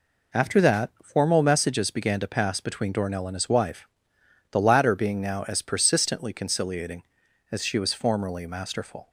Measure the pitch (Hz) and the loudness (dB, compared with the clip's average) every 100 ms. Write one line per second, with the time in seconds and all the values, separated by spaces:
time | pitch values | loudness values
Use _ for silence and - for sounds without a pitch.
0 | _ _ _ 113 131 208 170 104 117 _ | _ _ _ -2 2 4 4 2 -4 _
1 | - 147 160 170 147 151 - 123 98 113 | -2 2 4 4 6 4 2 -2 -2 -2
2 | 107 101 98 - 101 - - - 101 98 | -2 -2 -2 0 -2 -2 -8 -4 -4 -2
3 | 98 95 92 95 - 120 92 - _ _ | -2 -4 -6 -6 0 0 0 -8 _ _
4 | _ _ _ _ _ 104 104 127 135 98 | _ _ _ _ _ 2 6 6 4 0
5 | 104 101 98 98 101 104 - 95 - - | -2 -2 -4 -6 -6 -6 -4 0 2 2
6 | - - 113 - 95 - 92 90 85 85 | 0 -4 -8 -8 -6 -4 -4 -4 -6 -10
7 | _ _ _ _ _ 107 - 113 95 - | _ _ _ _ _ -6 -2 -2 -2 -2
8 | 120 107 98 87 85 90 92 - - - | -2 0 -4 -8 -8 -8 -8 -8 -10 -16
9 | - | -16